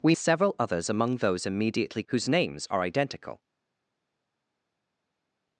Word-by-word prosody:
We 160 +1 +7
several 180 +5 +3
others 90 -5 -1
among 115 +3 +1
those 90 -5 -1
immediately 105 +3 -2
whose - - -1
names 75 +1 +1
are - - 0
identical. 135 +9 -3
110 Hz, 105 wpm, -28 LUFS, 90-140 Hz, -, We